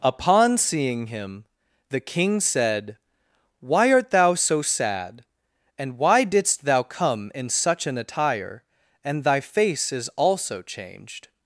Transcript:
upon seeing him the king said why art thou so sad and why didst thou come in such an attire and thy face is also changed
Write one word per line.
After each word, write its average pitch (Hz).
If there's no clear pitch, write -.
upon 214
seeing 127
him 104
the 135
king 196
said 107
why 196
art 254
thou 180
so 156
sad 104
and 135
why 180
didst 196
thou 135
come 117
in 127
such -
an 131
attire 113
and 143
thy 139
face 208
is 123
also 151
changed 98